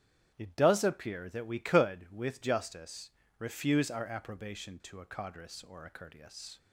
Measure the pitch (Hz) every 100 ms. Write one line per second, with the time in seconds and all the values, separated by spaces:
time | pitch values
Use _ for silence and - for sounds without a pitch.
0 | _ _ _ - 107 - 147 202 202 -
1 | 117 92 90 117 113 117 - 175 110 92
2 | 87 101 127 127 123 113 - 85 80 -
3 | - _ _ _ 117 - 143 147 135 117
4 | 113 113 - 101 104 101 - 90 - 95
5 | 87 - 98 87 85 - - 90 80 -
6 | 85 80 76 - - - _